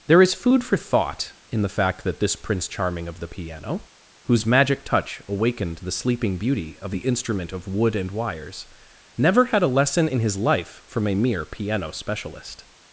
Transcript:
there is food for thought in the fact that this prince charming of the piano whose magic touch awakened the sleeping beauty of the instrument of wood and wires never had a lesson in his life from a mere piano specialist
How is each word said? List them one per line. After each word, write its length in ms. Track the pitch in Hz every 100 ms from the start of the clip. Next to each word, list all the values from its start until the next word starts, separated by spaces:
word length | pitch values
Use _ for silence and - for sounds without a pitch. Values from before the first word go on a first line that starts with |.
| -
there 140 | 170
is 120 | 185
food 300 | - 247 262
for 140 | - 190
thought 560 | - 120 76 76 - - -
in 120 | 110
the 80 | 101
fact 340 | - 95 -
that 160 | 95 -
this 160 | 101
prince 320 | - - 95 -
charming 400 | - 92 85 85
of 120 | 82
the 80 | 82
piano 580 | - 82 78 104 185 - - - -
whose 200 | - 120
magic 380 | 110 127 139 139
touch 380 | - 110 - - -
awakened 520 | 101 117 120 90 82
the 120 | 90
sleeping 460 | - 123 120 107 90
beauty 400 | 110 127 78 -
of 140 | 98
the 80 | 95
instrument 540 | 127 120 - 101 87
of 140 | 95 90
wood 280 | 98 117
and 160 | 107 92
wires 560 | 101 117 82 78 - - - - - - -
never 280 | 147 208
had 180 | 247 208
a 40 | 160
lesson 400 | 127 143 - 160
in 120 | 127
his 180 | 113 95
life 460 | 123 127 82 -
from 220 | - 117 104
a 80 |
mere 300 | 98 123 95
piano 460 | 78 - 104 107 80
specialist 760 | - - 107 80 78 - - - - -